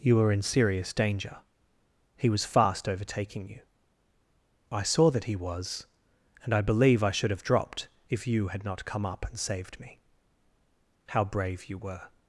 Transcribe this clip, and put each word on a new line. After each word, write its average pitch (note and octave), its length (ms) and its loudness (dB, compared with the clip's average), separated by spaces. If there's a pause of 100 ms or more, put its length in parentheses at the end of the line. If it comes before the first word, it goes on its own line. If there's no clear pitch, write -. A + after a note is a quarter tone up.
"You A#2+ 120 6
were A2 160 6
in G2+ 100 2
serious G2+ 520 0
danger. G#2 480 -2 (760)
He - 100 2
was G#2 160 2
fast G#2+ 460 2
overtaking G2+ 600 -6
you." G2+ 120 -16 (1080)
"I G#2+ 100 -2
saw D#3+ 300 4
that A#2+ 140 -2
he G#2+ 100 -4
was, F2+ 500 -8 (580)
and A2+ 120 0
I G#2 60 4
believe A2+ 420 6
I G2+ 80 2
should - 180 -2
have G2 140 -4
dropped - 440 0 (220)
if - 160 -4
you A2 220 0
had G2 160 -6
not G2 200 -8
come G#2 220 -4
up F2+ 200 -6
and - 140 -10
saved - 400 -8
me. - 220 -20 (1080)
How A2+ 140 2
brave F#2+ 420 -4
you F#2+ 120 -12
were!" F#2 340 -12 (180)